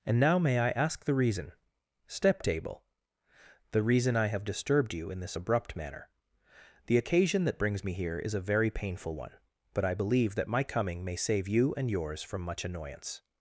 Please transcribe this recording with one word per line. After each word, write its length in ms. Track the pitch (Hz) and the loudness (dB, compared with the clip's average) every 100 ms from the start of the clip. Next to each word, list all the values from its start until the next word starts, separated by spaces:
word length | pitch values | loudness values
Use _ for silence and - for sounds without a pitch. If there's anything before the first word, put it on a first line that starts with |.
And 160 | - 117 | 2 4
now 200 | 143 180 | 4 4
may 180 | 160 123 | 2 2
I 140 | 120 | 2
ask 340 | 117 156 - | 0 -2 -2
the 80 | - | 0
reason?" 380 | 135 123 98 76 - _ _ _ _ _ | 2 2 0 -8 -16 _ _ _ _ _
step 360 | - 196 190 | 0 2 2
table 420 | - 80 - - _ _ _ _ _ _ - _ _ | -2 -2 -6 -12 _ _ _ _ _ _ -20 _ _
"The 100 | 110 | 0
reason 320 | 110 123 127 117 | 4 4 4 2
I 120 | 107 | 0
have 180 | 107 104 | -2 -4
disturbed 480 | 107 - 143 123 | -6 2 2 2
you 160 | 85 85 | -4 -6
in 100 | 90 | -6
this 160 | 90 | -6
abrupt 420 | 90 87 117 - | -6 0 0 0
manner. 340 | 87 73 71 - _ _ _ _ - - _ | -10 -8 -10 -16 _ _ _ _ -20 -20 _
The 140 | - 120 | 2 2
occasion 460 | - 175 185 196 | 4 2 4 2
that 120 | 165 - | 0 0
brings 260 | 104 101 | -2 0
me 100 | 98 | -4
here 260 | 90 87 82 | -4 -4 -2
is 160 | 104 | -4
a 40 | 104 | -4
very 280 | 90 104 110 | 0 2 2
painful 460 | - 101 87 82 | 0 -6 -6 -6
one; 180 | 76 64 - _ _ _ | -8 -10 -16 _ _ _
but 100 | - | -2
I 100 | 95 | 0
believe 400 | 92 101 127 110 | 0 2 2 2
that 120 | 101 - | 0 -2
my 160 | 120 | -2
coming 400 | - 120 95 87 | -2 -2 -2 -4
may 120 | 92 | -6
save 320 | 87 - 104 95 | -4 0 0 2
you 260 | 110 131 | 4 4
and 140 | - 127 | 0 -2
yours 320 | 98 76 78 | -2 -2 -8
from 220 | - 95 | -8 -6
much 200 | 87 85 | -6 -6
annoyance." 600 | 90 87 76 64 - - _ _ | -6 -6 -8 -10 -14 -14 _ _